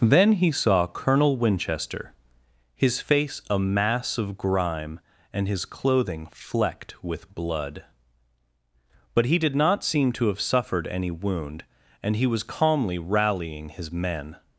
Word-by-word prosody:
Then 190 - +8
he 180 -4 +3
saw 95 -10 +3
Colonel 135 +9 +2
Winchester, 110 -6 -2 0.6
his 125 -1 +2
face 145 -1 +1
a 100 - +2
mass 100 +5 +1
of 100 -4 -4
grime 85 -5 -2 0.3
and 100 0 -2
his 95 -3 -2
clothing 125 -12 0
flecked - - -4
with 85 +3 -7
blood. 80 -4 -5 1.3
But 120 0 +4
he 165 +7 +4
did 155 -4 +1
not 155 +8 +3
seem 135 -5 +2
to 115 -1 +1
have 100 -1 -2
suffered 105 -9 0
any 90 0 -3
wound 85 -4 -5 0.4
and 105 +1 0
he 125 +4 +2
was 115 -3 0
calmly 135 - +1
rallying 85 -5 -1
his 80 +1 -10
men. 85 -4 -5
100 Hz, 140 wpm, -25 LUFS, 85-130 Hz, 1.3 s, Then